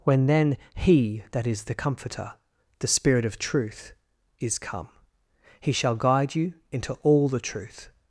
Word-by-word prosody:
When 135 -2 +4
then 150 -1 +4 0.2
"He," 115 - +3
that 120 -2 -3
is 110 -2 -3
the 120 - -6
Comforter, 140 -3 -6 0.5
the - - -4
Spirit 125 -4 +4
of 115 -1 -4
Truth, 115 -5 -4 0.5
is - - -1
come, - - -10 0.7
He 145 - -1
shall 120 0 +1
guide 135 +4 +2
you 165 +2 -2 0.2
into 130 0 -5
all 145 -1 +5
the 130 -2 -2
truth. - - -10
130 Hz, 155 wpm, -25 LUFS, 115-145 Hz, 0.7 s, all